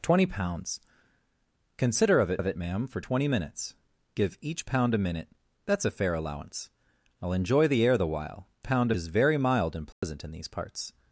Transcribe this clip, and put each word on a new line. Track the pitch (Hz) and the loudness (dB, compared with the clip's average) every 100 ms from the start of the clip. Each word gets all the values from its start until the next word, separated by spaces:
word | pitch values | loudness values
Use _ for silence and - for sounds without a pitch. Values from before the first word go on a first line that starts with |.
Twenty | - 180 | 4 4
pounds! | 185 - 90 85 - - _ _ _ _ _ _ _ _ _ - | 4 0 -4 -4 -8 -12 _ _ _ _ _ _ _ _ _ -2
Consider | 127 - 202 165 | -2 2 4 6
of | 90 | 4
it | 90 | 2
of | 90 | -2
it, | 90 | -2
ma'am, | 87 95 131 | -4 -2 -4
for | - | -6
twenty | - 127 143 | -2 0 2
minutes; | 120 73 - - _ _ _ _ | 0 -2 -8 -12 _ _ _ _
give | - 98 - | -2 -2 -2
each | 147 165 | -8 -8
pound | - 131 123 | -4 0 2
a | 110 | 2
minute; | 92 82 - _ _ _ | 0 -2 -8 _ _ _
that's | - 202 | -4 0
a | 113 | 0
fair | - 95 | 0 -2
allowance. | 82 78 71 73 - - _ _ _ _ _ | 0 -4 -8 -10 -14 -16 _ _ _ _ _
I'll | 90 | -2
enjoy | 92 92 135 156 | -2 2 4 4
the | 127 | 4
air | 117 123 | 4 4
the | 85 | 0
while, | 78 76 50 - _ | -2 -6 -12 -18 _
pound | - 131 120 87 | -2 0 2 0
is | 82 | 0
very | 92 139 151 | 2 4 2
mild | 131 127 85 82 | 2 2 0 -4
and | 78 | -10
pleasant | - 80 76 | -8 -8 -8
in | 78 | -10
these | 80 80 | -12 -10
parts. | - - - - _ _ | -10 -10 -12 -14 _ _